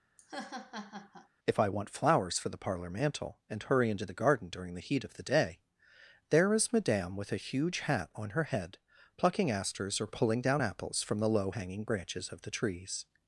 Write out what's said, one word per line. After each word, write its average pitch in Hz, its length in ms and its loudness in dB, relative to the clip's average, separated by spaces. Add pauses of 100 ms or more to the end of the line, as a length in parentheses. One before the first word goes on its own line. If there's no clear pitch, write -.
(1500)
If - 100 0
I 107 120 4
want 101 200 -6
flowers 127 480 2
for - 120 -4
the 95 80 -10
parlor 87 320 -4
mantel, 131 500 -4 (100)
and 107 140 -6
hurry 127 260 4
into 101 160 -2
the 90 80 -12
garden 113 360 2
during 90 240 2
the 90 60 -6
heat 127 240 0
of - 100 -12
the - 100 -12
day, 117 360 2 (720)
there 185 240 6
is 220 180 2
madame 101 440 2
with 101 160 -4
a 104 60 0
huge 156 420 -2
hat 104 360 0
on 107 160 -8
her 156 120 0
head, 92 340 -4 (400)
plucking 180 340 2
asters 98 500 -2
or 107 60 -2
pulling 117 340 2
down 131 220 2
apples 92 420 -4
from 107 160 -2
the 110 100 2
low 101 220 2
hanging 95 360 -6
branches 92 460 -4
of 90 120 -12
the - 80 -10
trees. 95 560 -4 (220)